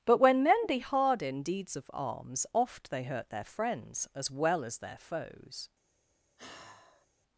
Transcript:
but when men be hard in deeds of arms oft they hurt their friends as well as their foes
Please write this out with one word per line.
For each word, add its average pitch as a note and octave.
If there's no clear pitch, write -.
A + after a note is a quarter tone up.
but A#3+
when C4
men G#4+
be C4+
hard C4+
in C3+
deeds F3+
of C3+
arms B2+
oft -
they C3
hurt B2+
their G#2
friends C3
as C3+
well D#3
as A2+
their G2
foes -